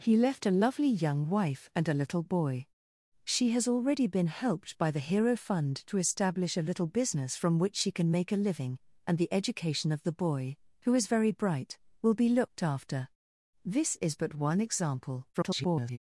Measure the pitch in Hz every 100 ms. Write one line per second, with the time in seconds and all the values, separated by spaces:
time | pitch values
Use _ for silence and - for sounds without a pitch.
0 | - 220 247 269 214 185 226 262 294 208
1 | 156 143 151 208 170 135 - - 160 143
2 | 143 175 165 185 147 127 - _ _ _
3 | _ _ - - 247 240 240 247 254 285
4 | 233 190 170 - 254 175 - - 160 151
5 | 143 196 233 240 - 185 143 135 - 202
6 | 170 - 190 180 180 - 160 180 165 226
7 | 254 147 131 - 175 165 190 - 196 -
8 | 165 175 175 202 202 160 127 127 - -
9 | - 170 - 190 202 - 165 143 156 151
10 | 175 151 175 139 131 143 - _ 247 254
11 | 202 226 220 190 202 143 - - - -
12 | 226 214 233 240 226 - 170 139 - 135
13 | 135 _ _ _ _ _ 185 233 320 -
14 | 175 - 160 147 147 180 226 - 165 131
15 | - 127 - - 170 180 180 160 120 123